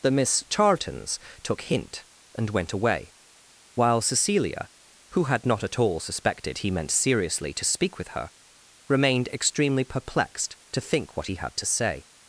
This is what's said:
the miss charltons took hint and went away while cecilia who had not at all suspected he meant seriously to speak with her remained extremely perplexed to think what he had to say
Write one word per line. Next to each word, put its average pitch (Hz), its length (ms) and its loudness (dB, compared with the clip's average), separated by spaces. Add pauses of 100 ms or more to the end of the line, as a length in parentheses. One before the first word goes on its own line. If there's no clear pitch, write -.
the 135 100 4
miss 135 380 2
charltons 180 680 2 (240)
took - 180 -2
hint - 440 -4 (300)
and 113 140 -2
went 95 240 0
away 98 400 0 (640)
while 117 260 4
cecilia 131 680 0 (420)
who 180 140 2
had 131 200 0
not 117 180 2
at - 140 -4
all 101 220 2
suspected - 600 -4
he 101 120 -2
meant 82 200 -2
seriously 90 640 0
to - 120 -6
speak - 320 -2
with - 120 -8
her - 200 -8 (580)
remained 131 420 2
extremely 139 540 0
perplexed - 760 -4 (140)
to 131 100 -2
think - 340 -2
what 78 120 -6
he 92 100 -4
had 65 220 -8
to - 80 -6
say 87 400 -2 (220)